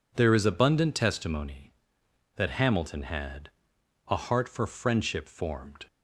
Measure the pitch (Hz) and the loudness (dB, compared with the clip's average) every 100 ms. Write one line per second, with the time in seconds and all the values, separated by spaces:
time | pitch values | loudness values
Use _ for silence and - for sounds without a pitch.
0 | _ - 117 110 101 90 131 156 160 - | _ 2 6 6 4 4 4 4 0 2
1 | 110 - 82 78 73 69 69 _ _ _ | 0 0 -4 -4 -6 -10 -18 _ _ _
2 | _ _ _ - 95 - 131 98 78 73 | _ _ _ -4 -4 0 2 2 -2 -8
3 | 71 76 69 69 71 _ _ _ _ _ | -6 -6 -8 -12 -16 _ _ _ _ _
4 | - 95 - 120 123 - 107 - 123 113 | -4 -4 0 -2 -2 -4 -6 -2 0 2
5 | - - - - 85 71 69 71 - _ | 0 -6 -8 -6 -6 -6 -12 -18 -20 _